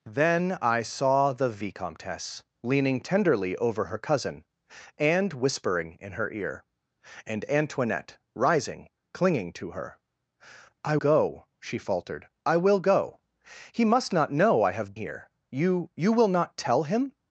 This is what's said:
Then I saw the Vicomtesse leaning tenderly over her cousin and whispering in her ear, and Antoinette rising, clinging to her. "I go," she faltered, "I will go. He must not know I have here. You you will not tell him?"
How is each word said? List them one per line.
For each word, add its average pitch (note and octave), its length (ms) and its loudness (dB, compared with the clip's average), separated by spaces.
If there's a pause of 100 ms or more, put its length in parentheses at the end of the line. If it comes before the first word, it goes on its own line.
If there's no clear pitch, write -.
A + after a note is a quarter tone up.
Then E3+ 600 0
I A#2 180 2
saw C#3 500 2
the C3 160 0
Vicomtesse F#2+ 960 -8 (200)
leaning C3+ 380 2
tenderly C3 560 2
over G#2+ 280 0
her G2+ 140 -8
cousin G#2+ 440 -2 (540)
and E3+ 340 2
whispering G#2 720 -2
in G2+ 120 -14
her G#2+ 180 -4
ear, F2 320 -6 (640)
and G#2+ 240 -6
Antoinette C3+ 680 -2 (180)
rising, G#2+ 540 0 (240)
clinging B2 400 0
to F2 200 -10
her. E2 260 -10 (880)
"I D3+ 100 0
go," C3+ 480 2 (160)
she - 180 -8
faltered, F2+ 520 -6 (160)
"I D#3 100 2
will G3 240 4
go. D#3+ 400 2 (540)
He A#3 100 0
must A#3 300 2
not D#3 180 2
know D3+ 320 4
I F#2 80 4
have G2+ 240 -8
here. F#2+ 360 -12 (220)
You F3+ 440 0
you F3 180 2
will A3+ 160 4
not F3+ 280 0
tell B2+ 260 2
him?" A#3 300 -2 (180)